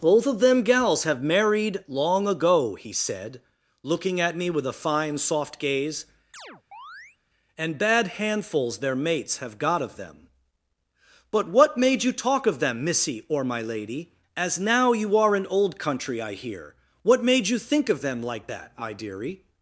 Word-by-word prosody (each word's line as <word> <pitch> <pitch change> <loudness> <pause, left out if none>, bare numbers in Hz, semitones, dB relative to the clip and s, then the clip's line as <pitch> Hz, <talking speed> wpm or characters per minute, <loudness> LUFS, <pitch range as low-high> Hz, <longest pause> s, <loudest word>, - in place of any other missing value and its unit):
"Both 215 +9 +5
of 275 -4 0
them 255 0 +5
gals 245 -9 +3
have 150 -5 -1
married 210 +6 +1
long 170 +9 0
ago," 180 -3 +2
he - - -15
said, - - -4 0.4
looking 170 +5 -2
at 170 0 +1
me 175 +1 -3
with 150 -5 -2
a 130 - -4
fine 150 -1 -2
soft 150 -1 -2
gaze; 145 +1 -3 1.5
"and 160 0 -4
bad 225 +1 +3
handfuls 205 - -3
their 135 -1 -2
mates 160 +4 -1
have 120 -5 -12
got - - 0
of - - -8
them. - - -17 1.0
But 210 -2 0
what 295 - +5
made 255 0 +3
you 255 - +2
talk 260 +2 -1
of 220 - +1
them, 135 -5 -1
missy 165 -8 0
or 145 -4 -1
'my 120 -2 -3
lady,' 115 +8 -8 0.2
as 175 0 -1
now 240 +5 +4
you 215 -3 0
are 215 -1 +5
in 195 - -4
old 195 -1 0
country, 130 -5 -4
I 110 -2 -7
hear 95 - -12 0.3
what 250 -1 +4
made 250 -4 +4
you 245 +2 +1
think 280 +5 0
of 140 - 0
them 130 -4 -4
like 120 -3 -8
that, - - -11
I 115 -2 -9
dearie?" 110 - -10
170 Hz, 175 wpm, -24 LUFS, 140-215 Hz, 1.5 s, Both